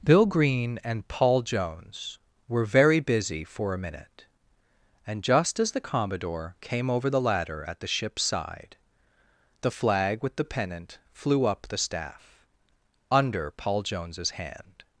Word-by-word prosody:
Bill 170 +8 +9
Green 130 - +2
and 115 -3 -5
Paul 130 -1 +4
Jones 85 -7 -5 0.3
were 120 -1 0
very 135 +9 +7
busy 110 - -1
for 100 +2 -4
a - - -6
minute, 85 -6 -12 0.8
and 105 -1 -7
just 165 - +4
as 225 0 +2
the 270 - -1
commodore 90 - -4
came 120 +3 -3
over 125 +2 0
the 135 -1 +2
ladder 85 -10 -1
at - - -9
the - - -8
ship's - - -1
side, - - -3 0.8
the - - +1
flag 100 +3 0
with 135 -1 -4
the 155 - +1
pennant 90 - -7
flew 140 -3 +1
up 100 -5 -2
the - - -7
staff, - - -5 0.7
under 130 - +3
Paul 100 +1 -3
Jones's 85 -5 -4
hand. - - -12
115 Hz, 150 wpm, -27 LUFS, 95-135 Hz, 0.8 s, Bill